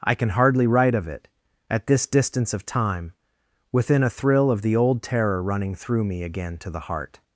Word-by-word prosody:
I 120 - +2
can 120 -1 -1
hardly 125 +2 +4
write 125 +1 +4
of 100 -7 -3
it 75 -4 -12 0.4
at 115 -3 -3
this 140 -1 +3
distance 130 -4 0
of 105 0 -6
time 95 -8 -3 0.6
within 130 +3 +3
a 130 - +3
thrill 135 +4 +2
of 110 -4 -1
the 110 +1 0
old 120 +1 +2
terror 105 -7 -1
running 100 0 -3
through 115 +4 -3
me 90 -4 -5
again 85 0 -8
to - - -12
the - - -9
heart. - - -8
115 Hz, 205 wpm, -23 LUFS, 100-125 Hz, 0.6 s, hardly